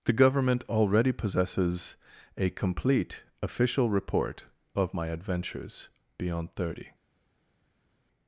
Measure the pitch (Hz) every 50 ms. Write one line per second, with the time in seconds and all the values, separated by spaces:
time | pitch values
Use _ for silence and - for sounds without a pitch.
0 | _ - 117 113 131 131 135 139 131 127 123 123 - - 117 110 110 98 98 110
1 | 120 131 127 - - 101 - 92 92 - - 101 92 87 87 87 - - - _
2 | _ - - - - _ - - 98 92 - - - 95 87 - - 127 139 117
3 | 90 - - - - _ _ _ - - - - 123 123 - - 123 113 101 98
4 | - - - 87 64 57 71 - - - _ _ _ _ _ 104 95 87 - 87
5 | 82 82 82 82 92 - 90 90 90 - - 65 - - - - - - _ _
6 | _ _ _ - 90 87 85 85 82 85 _ - 92 82 - - - - _ _
7 | _ _ _ _ _ _ _ _ _ _ _ _ _ _ _ _ _ _ _ _
8 | _ _ _ _ _